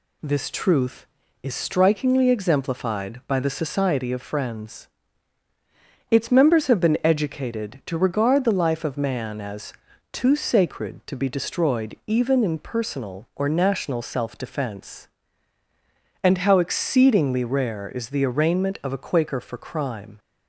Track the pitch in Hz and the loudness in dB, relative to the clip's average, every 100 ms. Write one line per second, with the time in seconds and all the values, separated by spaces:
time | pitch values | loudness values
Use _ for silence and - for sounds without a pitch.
0 | _ _ 143 143 - - - 151 127 - | _ _ -2 -2 -2 -2 2 2 2 -6
1 | _ _ _ _ 139 - - 190 185 214 | _ _ _ _ -10 -8 -4 2 4 4
2 | 254 262 254 240 180 143 135 123 120 104 | 2 2 4 2 2 0 0 -4 -4 -4
3 | 98 120 - 135 135 - 156 - 190 139 | -6 -10 -2 0 0 -4 -4 0 0 0
4 | 123 123 - 147 127 113 107 - - _ | -2 -6 -4 -4 -2 -6 -10 -14 -20 _
5 | _ _ _ _ _ _ _ _ _ _ | _ _ _ _ _ _ _ _ _ _
6 | _ 226 - 247 294 330 302 208 165 151 | _ 2 6 6 6 6 4 4 4 4
7 | 165 151 147 - 127 110 107 - - 165 | 2 2 -2 -4 -6 -4 -8 -10 -6 0
8 | 180 190 233 277 247 190 165 160 151 135 | 0 2 2 2 2 2 2 0 -2 -2
9 | 143 123 110 107 101 104 - - _ _ | -2 -2 -4 -6 -6 -8 -12 -18 _ _
10 | _ - 254 285 - 220 175 - 107 107 | _ -2 0 2 2 2 2 -2 -8 -8
11 | - 127 135 135 - - 160 120 110 - | -10 -4 -4 -4 -6 -2 0 0 -4 -10
12 | - 226 247 262 202 160 - 233 226 143 | -2 -2 2 2 2 -2 -4 -4 -4 -6
13 | 104 95 113 - 143 160 190 196 - 120 | -8 -10 -14 -4 -2 2 2 0 -4 -6
14 | - 131 113 - 127 - 123 101 - - | -4 -4 -4 -6 -8 -4 -4 -6 -14 -20
15 | - _ _ _ _ _ _ _ _ _ | -20 _ _ _ _ _ _ _ _ _
16 | _ _ 185 185 185 190 170 - - 254 | _ _ 0 2 4 4 2 -4 0 4
17 | 262 214 143 127 120 139 123 107 101 123 | 6 4 2 0 0 0 -2 -4 -6 -8
18 | 117 143 135 123 160 180 190 196 139 131 | -4 0 0 2 2 2 -2 -4 -6 -6
19 | - 175 156 127 - 123 - 160 139 110 | 0 0 0 -6 -6 -12 -8 -6 -4 -6
20 | 104 104 _ _ | -12 -18 _ _